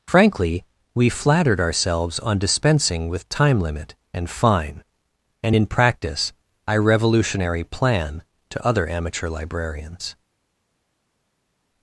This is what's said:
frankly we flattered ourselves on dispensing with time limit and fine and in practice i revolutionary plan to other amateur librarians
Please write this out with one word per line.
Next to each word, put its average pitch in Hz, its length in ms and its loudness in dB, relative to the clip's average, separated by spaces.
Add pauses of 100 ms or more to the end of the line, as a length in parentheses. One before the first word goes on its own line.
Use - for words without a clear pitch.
frankly 101 580 2 (280)
we 120 160 4
flattered 147 500 2
ourselves 85 600 -2
on 107 200 -2
dispensing 95 680 0
with - 220 -6
time 139 300 2
limit 78 360 -6 (180)
and 87 160 -4
fine 82 540 0 (580)
and 110 140 0
in 107 120 4
practice 120 640 -2 (360)
i 107 80 0
revolutionary 107 880 2
plan 85 580 -2 (280)
to - 140 -8
other 104 240 0
amateur 85 400 -6
librarians 80 880 -8 (1700)